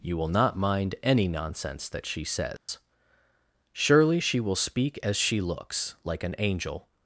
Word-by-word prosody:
You 85 0 -4
will 80 0 -2
not 105 +5 +3
mind 100 -1 0
any 125 -6 +4
nonsense 80 -2 -5
that - - -8
she - - -4
says." - - -4 0.9
"Surely 155 +3 +6
she 130 -7 +1
will 100 -5 -1
speak 130 +9 0
as 100 -2 0
she 105 +1 +3
looks, 85 -2 -3
like - - -6
an 90 0 -4
angel." 100 -4 -3
100 Hz, 160 wpm, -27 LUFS, 90-125 Hz, 0.9 s, Surely